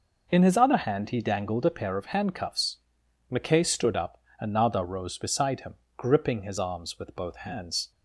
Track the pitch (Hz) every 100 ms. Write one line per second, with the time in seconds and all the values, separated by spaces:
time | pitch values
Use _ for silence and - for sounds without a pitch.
0 | _ _ _ 180 185 196 262 285 - 98
1 | 104 123 110 101 104 113 127 - 101 95
2 | - 196 202 - - - - - _ _
3 | _ _ _ 127 - 160 170 - 120 92
4 | 85 _ _ - 110 107 117 101 87 95
5 | 92 - 101 - 139 131 - - _ -
6 | 123 151 143 117 95 98 90 87 85 -
7 | - - 90 - 104 - 87 - - _